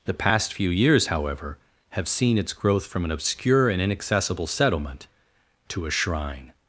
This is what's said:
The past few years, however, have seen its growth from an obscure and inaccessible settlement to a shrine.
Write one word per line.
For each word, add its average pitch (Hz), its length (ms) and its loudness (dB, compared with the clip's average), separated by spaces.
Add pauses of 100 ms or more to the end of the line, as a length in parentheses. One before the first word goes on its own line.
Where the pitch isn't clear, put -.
The 92 100 -2
past - 380 0
few 92 180 0
years, 120 360 4
however, 73 520 -4 (320)
have 92 180 -4
seen 120 300 2
its 95 160 -2
growth 101 320 2
from 90 180 -4
an 80 80 -2
obscure 127 560 2
and 92 140 0
inaccessible 98 640 0
settlement 76 600 -2 (600)
to 85 160 -6
a 76 40 -6
shrine. 73 640 -4 (140)